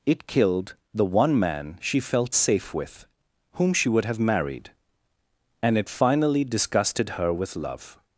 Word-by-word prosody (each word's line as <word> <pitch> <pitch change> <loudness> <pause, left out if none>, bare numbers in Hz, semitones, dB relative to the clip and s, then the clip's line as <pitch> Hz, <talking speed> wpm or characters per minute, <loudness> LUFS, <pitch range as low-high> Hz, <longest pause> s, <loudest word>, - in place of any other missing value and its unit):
It - - 0
killed 95 +1 +1 0.2
the 105 -1 +3
one 100 +11 +3
man 80 -3 -2
she 140 - 0
felt 125 -2 -1
safe - - +3
with, - - -8 0.5
whom 180 +2 +1
she 135 - +3
would 115 -2 +2
have 115 0 -4
married, 90 - -1 0.9
and 115 -1 +2
it 105 -3 -2
finally 145 +2 +2
disgusted 115 -5 0
her 85 -1 0
with 95 +3 -6
love. - - -10
110 Hz, 155 wpm, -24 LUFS, 90-130 Hz, 0.9 s, the